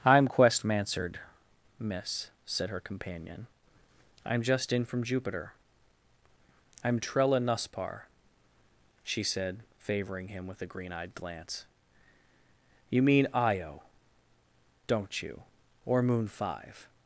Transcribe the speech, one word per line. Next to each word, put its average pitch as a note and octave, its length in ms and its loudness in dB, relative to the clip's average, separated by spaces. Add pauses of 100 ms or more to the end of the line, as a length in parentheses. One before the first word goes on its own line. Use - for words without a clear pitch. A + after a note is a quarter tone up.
"I'm C#3 240 8
Quest B2+ 380 6
Mansard, G#2 560 -2 (580)
Miss," - 520 -6 (180)
said - 240 -2
her F#2+ 100 -6
companion. F2 680 -10 (800)
"I'm A#2+ 160 0
just B2+ 280 0
in B2 140 2
from B2 180 -4
Jupiter." A#2 520 -4 (1300)
"I'm A#2+ 140 2
Trella C3+ 420 2
Nuspar," A2 640 -4 (1000)
she - 200 -4
said, F#2+ 340 -2 (240)
favoring F#2+ 460 -4
him F#2 200 -10
with F#2 140 -10
a F2+ 60 -6
green F2+ 260 -10
eyed F2 220 -8
glance. E2+ 500 -10 (1300)
"You B2 100 4
mean C#3 320 6
Io, F#2+ 520 0 (1000)
don't G#2+ 360 -2
you - 180 -12 (460)
or B2 160 4
Moon A#2 260 2
Five?" - 600 -8 (160)